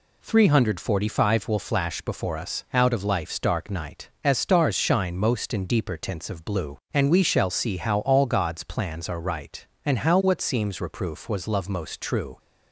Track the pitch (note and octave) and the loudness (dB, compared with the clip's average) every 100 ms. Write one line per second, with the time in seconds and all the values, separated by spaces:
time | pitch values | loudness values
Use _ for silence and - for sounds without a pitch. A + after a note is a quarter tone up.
0 | _ _ - A3 G#3 C#3+ A2 F#2+ - G2+ | _ _ 2 4 6 6 4 0 0 0
1 | G#2+ - G#2+ A2 - G#2+ - G#2 E2+ - | 0 2 2 2 0 -2 0 -2 0 -4
2 | - - F#2+ D#2 D#2 - - B2+ B2+ A2 | -8 -6 -6 -6 -8 -10 -2 2 2 0
3 | G2+ F#2 D#2+ - G#2+ E2+ - F#2 D2+ - | 0 -2 -2 -4 0 -2 -2 -6 -6 -12
4 | - _ C#3+ C3 - F3 C#3+ - - B2 | -20 _ 0 0 2 2 4 0 2 2
5 | F#2 F2+ A2 B2 - G#2 F#2+ A#2 G2+ E2+ | 2 0 0 0 -2 -4 0 0 0 -6
6 | - E2 - E2+ D#2 G2+ D2+ C#2 _ C#3+ | -6 -6 -8 -8 -4 -4 -4 -10 _ 0
7 | C#3 F3+ F3+ C3 F#2+ - A#2+ F2+ A2+ G#2 | 4 4 4 2 0 0 -2 -2 0 0
8 | B2 C3+ C3 A2 E2+ D#2+ - - F2+ D#2+ | 4 2 4 0 0 -4 -6 -4 -4 -4
9 | E2+ E2+ F2 D#2+ C#2+ - _ _ D3+ B2+ | -6 -4 -4 -6 -8 -18 _ _ -2 0
10 | C3+ F#3 F#3 F#3 - A#2+ G#2 F#2 F2 - | 4 4 4 0 0 0 -2 -2 -6 -4
11 | F2+ D#2 - G2+ A2 G#2 F2+ F#2 D#2 - | -4 -4 -4 -4 0 -2 0 -4 -4 -10
12 | - A#2 C#2+ C2 _ _ _ | -4 -2 -4 -10 _ _ _